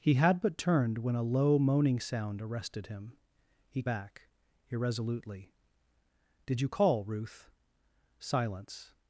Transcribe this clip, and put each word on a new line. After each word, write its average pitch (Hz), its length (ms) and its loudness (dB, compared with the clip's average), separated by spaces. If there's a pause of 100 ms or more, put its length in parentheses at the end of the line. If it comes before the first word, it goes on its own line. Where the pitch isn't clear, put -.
He 147 140 4
had 175 260 4
but 180 160 0
turned 127 400 2
when 120 160 -2
a 120 80 0
low, 139 380 4
moaning 135 400 4
sound 107 420 -4
arrested 110 460 -8
him; 104 300 -12 (520)
he 131 140 -6
back 107 400 -8 (440)
irresolutely. 117 880 -4 (920)
"Did 123 140 -2
you 135 80 0
call, 131 380 2
Ruth?" 110 440 -8 (680)
Silence. 104 760 -4 (160)